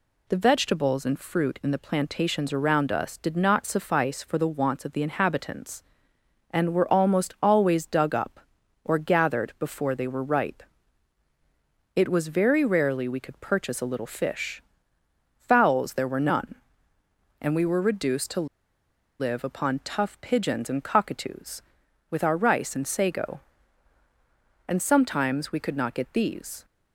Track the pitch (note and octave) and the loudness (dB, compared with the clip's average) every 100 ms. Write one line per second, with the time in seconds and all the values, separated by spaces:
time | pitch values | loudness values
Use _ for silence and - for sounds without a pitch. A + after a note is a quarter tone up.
0 | _ _ _ F#3 A3+ C#4+ - E3+ C#3+ C3+ | _ _ _ 2 4 4 0 0 0 0
1 | C3 C#3+ - F3+ C#3 - C#3+ C#3 - D#3 | -2 -4 -4 -2 -2 -2 -4 -4 -2 -2
2 | C#3 - E3+ - C#3+ C#3 D3 D3+ C#3+ E2+ | -2 -2 -2 -2 -2 0 2 2 2 -2
3 | E2 - E3 E3 F#3+ G#3 - G3 - D#3 | -4 -6 -4 0 2 2 0 -6 0 0
4 | B2+ - - D#3+ D#3+ D3 C3+ C3 C#3+ C#3+ | 0 -4 -6 -2 -2 0 -2 -2 -6 -4
5 | D3+ - F#3+ D3+ - - - - _ _ | -4 0 0 0 -6 -12 -14 -16 _ _
6 | _ _ _ _ _ E3+ E3+ F3 F3 F#3+ | _ _ _ _ _ 0 0 2 4 4
7 | F#3+ F#3 F3+ - G3+ G#3+ F#3+ E3 - E3 | 4 2 0 0 4 6 4 2 0 0
8 | D3+ A#2+ - - _ _ _ _ - D#3+ | 2 0 -4 -12 _ _ _ _ -2 -2
9 | D#3 E3+ D#3+ A#2+ A#2 - D3+ - C#3+ C3 | 2 2 2 0 -4 -6 -8 -4 -4 -2
10 | B2+ C3 C3+ D3 G2 - - _ _ _ | -4 -4 -2 -2 -2 -8 -20 _ _ _
11 | _ _ _ _ _ _ _ _ _ - | _ _ _ _ _ _ _ _ _ 0
12 | F#3+ F3 D#3 E3 A3 D4+ C4+ F3 C#3+ C3 | 2 0 0 0 2 4 2 2 2 0
13 | B2 B2+ - - - - - B2 B2 B2+ | -4 -6 -10 -18 -2 -2 -2 -6 -4 -6
14 | A2+ - - - - - _ _ _ _ | -8 -4 -4 -4 -10 -10 _ _ _ _
15 | _ _ _ _ - B3 G3 C3 - - | _ _ _ _ 4 6 6 4 0 -2
16 | C3 C3+ D3 - - - _ _ _ _ | -2 0 2 0 -2 -18 _ _ _ _
17 | _ _ _ _ D3 D#3+ E3+ F3+ G3+ G3+ | _ _ _ _ -2 0 0 0 0 0
18 | C3+ B2+ - F#3 D3+ _ _ _ _ _ | -2 -2 -2 -4 -6 _ _ _ _ _
19 | _ - C3 A#2+ C3+ - C#3 C3 - - | _ -6 -4 -4 -6 -4 -2 -2 -4 -2
20 | G3+ - - B3 G3 A2+ A#2 C3+ - G#3+ | -4 -4 -2 0 0 -2 -4 -6 2 0
21 | - - - - - - _ _ _ _ | 0 -10 -10 -12 -14 -16 _ _ _ _
22 | _ D#3+ E3 E3 A#3 E3 - C3+ C3+ - | _ -2 0 2 2 2 0 -6 -4 0
23 | F#3+ - - - _ _ _ _ _ _ | 0 -2 -8 -10 _ _ _ _ _ _
24 | _ _ _ _ _ _ - F3+ - C#4+ | _ _ _ _ _ _ -4 -4 4 4
25 | B3+ D3 C3 C#3 D3 C3+ - C#3+ B2 - | 4 2 0 0 -4 -4 -4 -2 -2 -4
26 | B2+ A#3 G3 - - - _ _ _ | -2 -2 -2 -4 -14 -16 _ _ _